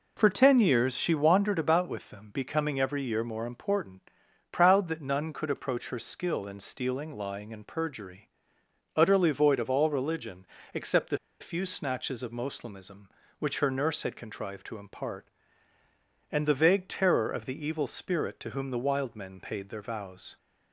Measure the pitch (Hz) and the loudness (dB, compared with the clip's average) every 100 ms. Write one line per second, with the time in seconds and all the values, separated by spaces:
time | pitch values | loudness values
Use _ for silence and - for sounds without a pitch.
0 | _ - 214 - 269 262 196 120 127 - | _ 2 2 8 6 8 6 4 4 0
1 | - 156 151 190 208 175 147 165 175 110 | 0 4 4 4 2 0 2 2 0 -8
2 | - 101 107 135 127 151 147 135 135 143 | -10 -16 -8 -6 -2 0 0 0 -2 -2
3 | 131 110 117 110 120 123 - 202 98 95 | -2 -2 -2 -4 -6 -6 -2 -2 -4 -16
4 | _ _ _ _ _ - 180 196 175 160 | _ _ _ _ _ 4 6 6 2 -6
5 | 135 139 160 147 147 139 - 120 - 120 | -2 -2 -2 -6 -4 -4 -2 -4 -4 -4
6 | - - 180 143 101 98 - - 127 127 | -2 -2 -2 -2 -4 -6 -8 -4 -4 -4
7 | 156 117 98 101 107 110 107 - 160 127 | -6 -6 -6 -6 -8 -12 -8 -4 -4 -6
8 | 95 95 _ _ _ _ _ _ _ - | -12 -14 _ _ _ _ _ _ _ 4
9 | 170 196 170 139 147 131 117 131 156 143 | 6 6 4 6 4 4 2 2 2 2
10 | 143 160 117 92 95 - - 160 - 175 | -2 -4 -8 -12 -18 -20 -10 -4 2 0
11 | - 143 _ _ - 165 190 - 143 127 | 0 -6 _ _ -8 -4 -2 -2 -2 -4
12 | - 123 117 120 135 - 120 98 95 101 | -4 -4 -4 -4 -4 -4 -8 -12 -14 -16
13 | 101 _ _ _ 147 - 143 131 151 - | -20 _ _ _ -4 0 0 2 0 0
14 | 127 - 110 - 104 98 - 107 101 - | -4 -6 -14 -8 -8 -8 -10 -12 -12 -8
15 | 127 98 _ _ _ _ _ _ _ _ | -6 -6 _ _ _ _ _ _ _ _
16 | _ _ _ 151 151 135 160 196 185 - | _ _ _ 0 2 4 6 4 0 0
17 | 190 139 110 127 - 156 151 160 135 - | 2 4 2 -2 -6 -6 -4 -2 -2 -4
18 | - 175 113 - 117 127 135 123 135 139 | -2 -2 -2 -4 -6 -4 -2 -2 0 0
19 | 131 107 95 95 - 107 98 110 101 113 | -2 -6 -10 -10 -6 -6 -6 -8 -6 -6
20 | 95 92 - - _ _ _ | -8 -10 -12 -12 _ _ _